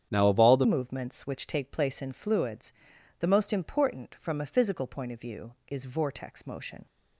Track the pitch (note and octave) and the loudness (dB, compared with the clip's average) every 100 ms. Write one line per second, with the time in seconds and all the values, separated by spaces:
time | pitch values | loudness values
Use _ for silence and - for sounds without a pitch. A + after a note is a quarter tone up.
0 | _ G#2 G2+ G2 A2+ C3 C#3 D#3 B2 C3 | _ 4 4 8 8 8 6 2 -2 -6
1 | B2 - - C3+ - D3 C3 - C#3 - | -6 -8 -6 -6 -4 -4 -4 -2 -2 -2
2 | C3+ - G#3 G#3+ B2 A2 - _ _ - | -6 -8 -2 0 -2 -6 -14 _ _ -20
3 | _ _ F3 G3+ G#3 G3 - - C#4+ C3+ | _ _ 2 2 2 -4 -2 0 0 -2
4 | A#2+ - - D3 D3 B3+ G#3+ - B2+ - | -16 -10 -6 -4 0 2 2 -2 -6 -6
5 | B2 A#2 A#2+ F#2+ A#2+ - _ C#3 C3 C3+ | -8 -8 -10 -10 -12 -16 _ -10 -6 -4
6 | D3 - - - - - - - - _ | -4 -6 -12 -14 -12 -10 -10 -14 -20 _
7 | _ | _